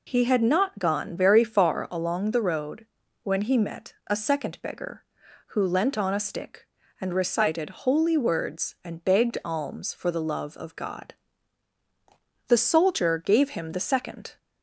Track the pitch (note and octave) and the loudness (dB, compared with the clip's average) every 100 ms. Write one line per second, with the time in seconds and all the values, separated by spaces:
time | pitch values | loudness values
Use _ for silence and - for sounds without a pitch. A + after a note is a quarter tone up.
0 | - B3 A#3+ B3+ A3+ D#4 F#4+ - F3 D3 | 0 0 2 4 4 4 2 0 -2 -2
1 | - E3+ F#3 A3 A3+ - E3+ - - E3+ | -4 2 6 6 6 4 2 0 -4 -4
2 | E3+ F3 G#3 A#3 G3+ D#3 D3+ - - _ | -2 -2 0 0 0 -2 -6 -12 -16 _
3 | _ _ - F#3+ G#3 C4 F#3 - - _ | _ _ -2 -2 2 2 2 -4 -14 _
4 | - G#3 - C#4+ F3+ - - - - - | -4 -4 0 -2 -2 -6 -10 -8 -10 -10
5 | _ _ - - _ A3 F#3 F3+ A#3 A#3+ | _ _ -20 -20 _ 0 2 2 0 0
6 | F#3+ G3+ - - - - _ _ _ _ | -2 -2 -4 -8 -10 -16 _ _ _ _
7 | F#3 F3+ F3+ - D#3 E3 D#3 - - D4 | -2 -2 -2 0 0 0 -8 -4 0 2
8 | E4 D#4+ A#3 D#3+ - D#3 - - E3+ E3+ | 2 2 2 0 -4 -8 -12 -10 -12 -4
9 | - G3 A#3+ - - D#3+ C#3+ D#3 E3+ - | 2 2 2 -2 -4 -4 -4 -8 -10 -4
10 | F3 E3 D#3+ D3 D3 - D#3+ - - - | -4 -2 -2 -4 -6 -10 -12 -8 -8 -8
11 | - - _ _ _ _ _ _ _ _ | -14 -20 _ _ _ _ _ _ _ _
12 | _ _ _ _ _ A#3 - E4 F#4 F4 | _ _ _ _ _ 2 4 4 4 2
13 | E3+ E3 F3+ A3+ C#4 - D#3+ F3+ - - | 0 0 2 2 2 -4 -6 -6 -2 -2
14 | - - - - _ _ | -2 -14 -16 -18 _ _